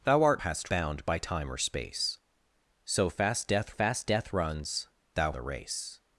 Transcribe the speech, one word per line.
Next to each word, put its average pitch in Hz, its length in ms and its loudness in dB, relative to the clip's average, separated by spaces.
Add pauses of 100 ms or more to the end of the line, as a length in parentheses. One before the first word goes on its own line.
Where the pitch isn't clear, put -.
Thou 147 200 6
art 147 180 6
hast - 340 -4
bound 78 380 0
by 82 120 2
Time 76 340 -4
or 64 60 -6
Space: - 600 -4 (640)
So - 260 2
fast 104 380 0
Death 104 280 0
fast 110 360 0
Death 107 260 0
runs: 78 560 -2 (260)
Thou 78 180 2
the 64 80 -6
race. - 580 -8 (180)